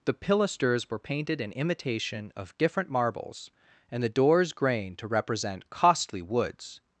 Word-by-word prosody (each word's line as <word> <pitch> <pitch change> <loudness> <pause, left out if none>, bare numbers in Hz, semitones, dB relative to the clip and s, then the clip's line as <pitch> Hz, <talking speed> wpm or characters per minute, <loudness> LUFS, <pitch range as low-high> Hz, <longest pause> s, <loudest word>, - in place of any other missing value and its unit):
The - - +2
pilasters 170 - +1
were 110 - -4
painted 150 +7 -4
in 110 -4 -5
imitation 120 - -3
of 95 -3 -13
different 165 +4 +1
marbles 120 -3 -3 0.4
and 120 - -4
the 115 - +1
doors 150 +8 +5
grained 110 -9 -1
to 110 - -8
represent 105 -3 -2
costly 170 - +3
woods. 85 - -4
120 Hz, 145 wpm, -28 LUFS, 110-160 Hz, 0.4 s, doors